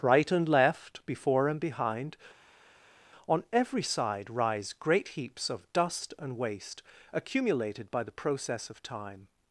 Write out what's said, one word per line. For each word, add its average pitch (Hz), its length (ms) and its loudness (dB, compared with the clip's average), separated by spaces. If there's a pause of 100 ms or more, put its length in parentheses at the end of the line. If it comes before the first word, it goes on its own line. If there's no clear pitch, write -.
Right 139 300 6
and 170 180 2
left, 147 560 4
before 135 420 2
and 156 120 -2
behind, 127 580 -4 (1120)
on 160 240 2
every 247 320 2
side 104 440 -2
rise 113 440 0
great - 360 2
heaps - 400 -8
of - 240 -8
dust 175 460 0
and 131 180 -6
waste 110 460 -6 (320)
accumulated 127 800 -2
by 123 100 0
the 107 100 -4
process 135 560 -4
of - 140 -18
time. 98 460 -12 (220)